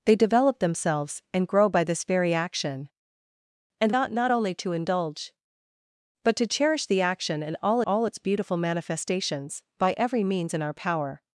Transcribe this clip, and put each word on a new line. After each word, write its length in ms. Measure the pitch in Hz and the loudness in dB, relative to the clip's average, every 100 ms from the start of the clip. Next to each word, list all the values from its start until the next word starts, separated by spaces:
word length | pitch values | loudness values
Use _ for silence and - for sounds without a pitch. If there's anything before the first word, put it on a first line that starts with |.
They 100 | - | 4
develop 440 | 214 214 226 180 - | 4 6 6 4 2
themselves 600 | 175 165 170 151 147 - _ | -2 0 -2 -2 -4 -10 _
and 140 | 185 185 | -2 2
grow 220 | 196 208 | 4 4
by 140 | 175 | 4
this 200 | 165 165 | 2 -2
very 300 | - 185 175 | 0 0 2
action, 560 | 165 175 - 151 135 143 _ _ _ _ _ _ _ _ _ | 0 -2 -4 -6 -6 -12 _ _ _ _ _ _ _ _ _
and 120 | 220 | 2
ought 180 | 247 269 | 2 0
not 220 | 226 247 | 0 2
only 240 | 240 208 | 2 0
to 180 | 175 190 | -4 -4
indulge, 600 | 170 165 180 165 151 - _ _ _ _ _ _ _ _ _ | -4 -2 -2 -2 -6 -14 _ _ _ _ _ _ _ _ _
but 120 | 226 226 | -2 0
to 100 | 233 | -2
cherish 400 | - 294 311 - | 0 0 0 0
the 140 | 185 | 0
action 420 | 180 185 - 151 | 0 -2 -4 -4
in 140 | 151 160 | -4 -4
all 200 | 196 240 | 0 0
all 220 | 220 208 | 0 0
its 140 | 233 - | -2 -4
beautiful 380 | 196 202 196 175 | -2 -2 0 -2
manifestations 1040 | 170 170 - 165 - 185 - 147 143 - _ _ | 0 -2 -4 -6 -2 -4 -2 -6 -8 -14 _ _
by 160 | 185 - | -2 0
every 280 | 233 247 | 0 0
means 300 | 190 185 170 | 0 0 -2
in 80 | 165 | -2
our 100 | 151 | -4
power. 500 | 151 190 165 139 139 _ | -4 -4 -2 -4 -8 _